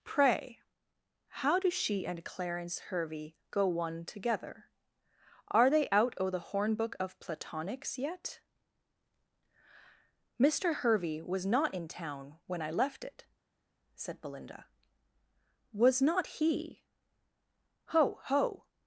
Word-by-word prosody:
Pray, 260 -3 +3 0.7
how 295 +6 +2
do 380 -1 +3
she 205 - 0
and 170 -1 -6
Clarence 175 -1 -4
Hervey 160 -4 -4 0.2
go 200 -1 +3
one 170 -1 -2
together? 220 +6 -4 0.8
Are 245 +3 +7
they 300 0 +3
out 220 +5 +5
o' 190 0 0
the 180 0 -6
hornbook 220 +3 0
of 185 0 -6
platonics 175 - -6
yet?" 320 +7 -5 2.0
"Mister 300 +1 +3
Hervey 170 -8 +2
was 185 +3 -3
not 255 +8 +3
in 170 -3 -5
town 145 -2 -9
when 180 -2 -4
I 155 0 -3
left 270 - 0
it," - - -12 0.7
said - - -8
Belinda. - - -11 1.0
"Was 250 +5 +5
not 330 +6 +3
he? 315 +1 -1 1.1
Ho! 320 -4 +4
ho! 280 +1 +1
205 Hz, 115 wpm, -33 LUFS, 170-270 Hz, 2.0 s, Are